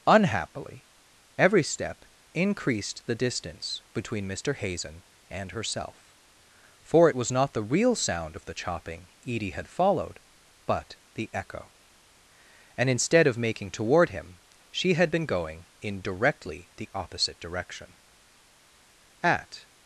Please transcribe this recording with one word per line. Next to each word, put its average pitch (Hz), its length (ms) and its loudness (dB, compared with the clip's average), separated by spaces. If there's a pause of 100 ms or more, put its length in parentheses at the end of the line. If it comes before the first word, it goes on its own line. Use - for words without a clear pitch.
Unhappily 143 800 2 (500)
every 185 260 6
step - 420 -6 (280)
increased 156 720 -2
the 117 100 -2
distance - 760 -6
between 104 340 -6
Mister 95 280 -4
Hazen 90 500 -6 (260)
and 92 220 -10
herself; - 640 -10 (680)
for 160 280 8
it 131 80 4
was 123 160 -2
not 131 240 0
the 110 80 0
real 202 320 2
sound 82 400 -4
of 78 100 -14
the 82 80 -10
chopping 85 540 -8 (200)
Edie 107 280 -4
had 90 120 -8
followed 147 520 0 (480)
but - 300 -2 (180)
the 110 180 -6
echo, - 380 -10 (1040)
and 127 140 4
instead 160 340 6
of 117 140 4
making 110 320 -2
toward 139 400 4
him, 87 260 -12 (320)
she - 240 0
had 165 160 4
been 165 160 -2
going 85 400 -4 (160)
in 98 220 -6
directly 92 720 -2
the - 180 -10
opposite - 460 -4
direction. - 580 -8 (1300)
At - 420 -2 (220)